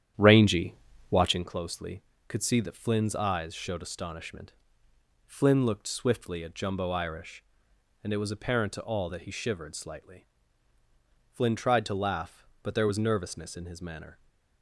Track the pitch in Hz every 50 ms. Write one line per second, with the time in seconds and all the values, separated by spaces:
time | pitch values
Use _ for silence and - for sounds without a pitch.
0 | _ _ _ - 101 107 107 110 107 98 90 85 85 101 - - - - - -
1 | - - 107 92 90 - - 90 85 - - 95 85 82 - - 85 87 90 98
2 | _ _ _ _ _ _ - 110 - - 127 120 101 85 - - - 120 113 110
3 | 110 104 - - 104 101 92 85 82 82 - - - - 90 82 87 - - -
4 | 92 85 80 82 - - - - 90 - _ _ _ _ _ _ _ _ _ _
5 | _ _ _ _ _ _ - - 143 139 139 135 127 117 101 - _ - - -
6 | - 127 117 - - - 90 85 82 82 - - 101 98 95 92 92 90 90 87
7 | 87 82 80 82 92 - - - _ _ _ _ _ _ _ _ _ _ _ _
8 | - 104 104 104 104 101 104 - - - 123 120 107 98 - 107 - - 113 104
9 | 92 85 87 82 - 104 - - - 123 107 85 80 82 87 - - 80 78 73
10 | _ - 92 98 _ _ _ _ _ _ _ _ _ _ _ _ _ _ _ _
11 | _ _ _ _ _ _ _ - 127 117 113 - - 127 123 113 104 - 104 95
12 | 101 101 95 87 - - - - _ _ _ _ _ 104 101 113 110 104 98 107
13 | 110 110 110 101 90 - - - 87 - - 87 85 87 87 82 92 85 80 78
14 | 78 76 76 _ _ _ _ _ _ _ _ _